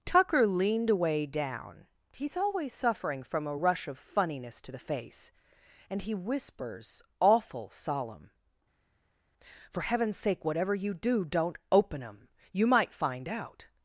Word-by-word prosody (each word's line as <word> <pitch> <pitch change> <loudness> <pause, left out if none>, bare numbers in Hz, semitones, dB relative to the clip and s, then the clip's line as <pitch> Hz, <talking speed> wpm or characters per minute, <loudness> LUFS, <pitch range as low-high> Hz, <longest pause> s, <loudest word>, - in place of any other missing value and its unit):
Tucker 345 -10 +6
leaned 210 +4 +1
away 165 -7 +3
down 140 -4 -6 0.3
he's 290 +4 -6
always 375 -8 -1
suffering 195 - 0
from 150 +4 -3
a 145 - -4
rush 180 +4 +1
of 140 -1 -8
funniness 145 - -2
to - - -8
the - - -10
face - - -3 0.6
and 195 +1 -4
he 215 +3 -3
whispers, 250 - -3 0.2
awful 215 +4 +4
solemn: - - -5 1.4
"For - - -4
heaven's 235 -3 0
sake, 200 -4 0
whatever 170 +6 0
you 200 +1 -3
do, 225 +3 +1
don't 170 +1 -1
open 180 -8 +5
'em. 115 +1 -16 0.2
You 210 +4 +3
might 240 -4 +5
find 130 -1 -3
out." - - -8
190 Hz, 145 wpm, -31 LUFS, 150-230 Hz, 1.4 s, Tucker